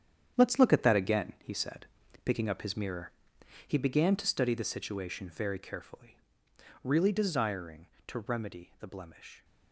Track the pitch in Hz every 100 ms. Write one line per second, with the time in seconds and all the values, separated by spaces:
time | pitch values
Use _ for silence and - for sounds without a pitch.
0 | _ _ _ - 247 - 262 147 123 104
1 | 95 107 87 - - 101 - - - _
2 | _ - - 120 110 95 101 107 98 90
3 | 85 _ _ _ - - - 143 131 143
4 | 170 196 - - 123 113 110 104 - 98
5 | 92 - 92 - 104 98 - 92 - -
6 | 120 _ _ _ _ - - - 127 151
7 | 196 208 202 143 110 98 85 78 82 _
8 | - 120 104 120 107 90 87 _ 98 95
9 | 85 - - - _ _ _